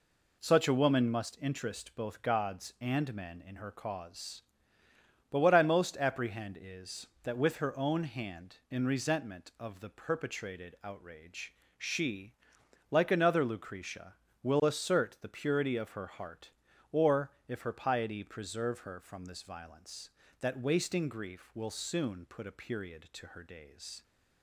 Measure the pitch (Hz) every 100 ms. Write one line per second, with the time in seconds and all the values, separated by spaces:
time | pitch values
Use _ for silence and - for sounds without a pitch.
0 | _ _ _ _ - 160 151 131 143 135
1 | 120 117 110 - 139 139 113 95 - -
2 | 107 - 123 113 101 92 - _ 123 135
3 | 143 104 87 85 87 98 104 - 113 95
4 | 85 - - - _ _ _ _ _ _
5 | _ _ _ 143 165 175 156 170 180 -
6 | 139 127 117 107 101 90 95 92 92 -
7 | - _ 123 120 156 156 143 135 139 165
8 | 156 120 107 85 92 - _ 127 127 135
9 | 131 156 120 90 - _ 113 92 101 -
10 | - 160 127 - 104 90 87 - 101 98
11 | 87 80 85 - - _ _ _ - -
12 | 151 98 101 _ _ _ _ _ _ 147
13 | 170 180 170 170 127 110 - 95 90 -
14 | 87 - _ _ 123 143 151 147 - 180
15 | 113 - - - 147 143 139 117 110 107
16 | 92 - 90 82 - _ _ _ _ 151
17 | 160 139 139 _ - 123 120 110 135 123
18 | 113 104 95 - 95 104 117 117 101 90
19 | - 98 90 87 - 85 82 78 85 -
20 | - _ _ _ 127 131 123 170 - 180
21 | 151 113 98 90 - 113 110 - - 170
22 | 135 92 85 - 101 - - 113 92 82
23 | 85 - - - 82 85 73 71 - -
24 | _ _ _ _